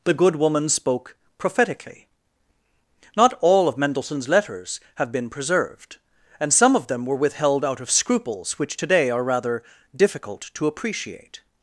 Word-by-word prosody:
The 175 - +3
good 180 +1 +3
woman 155 0 +1
spoke 130 -4 -1 0.2
prophetically! - - -2 1.1
Not 245 +4 +5
all 185 +2 +5
of - - -2
Mendelssohn's 140 -1 -3
letters 170 - 0 0.2
have - - -4
been 125 -2 -5
preserved 145 +8 -3 0.4
and 150 -1 -2
some 245 - +8
of 240 - -2
them 125 -2 -5
were 135 +2 -2
withheld 145 0 0
out 135 -3 -2
of 125 -2 -8
scruples 245 - +1
which - - -6
today 180 -9 +2
are 120 +1 -2
rather 125 -2 -2 0.3
difficult 160 - -1
to 150 - -3
appreciate. 210 +9 -7
145 Hz, 150 wpm, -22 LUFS, 130-180 Hz, 1.1 s, some